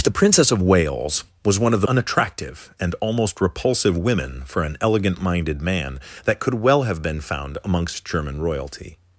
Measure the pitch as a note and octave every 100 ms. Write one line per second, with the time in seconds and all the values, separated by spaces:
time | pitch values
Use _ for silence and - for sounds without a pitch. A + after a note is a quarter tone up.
0 | - - G3+ F#3+ C#3+ A2 F2+ F#2 D#2 C2+
1 | C#2 - - _ G#2 G2 A#2 A2 G#2 B2+
2 | - - G#2 - - - - - F2+ -
3 | A2 A#2 G#2+ - F#2+ - B2+ B2 - E2+
4 | G#2 G#2 C2 C2 C2+ - D#2 C#2+ A2 A2
5 | G2 F2+ F#2 F2 D#2+ D2 E2 F#2 C#2 C2+
6 | - - - G#2+ - A#2+ A#2 C#3+ B2 E2+
7 | D#2+ D#2 D2+ C#2+ C#2 C#2+ G#2 F2 E2+ -
8 | - E2 D2 C#2+ E2 D2 C2+ - B1 -
9 | _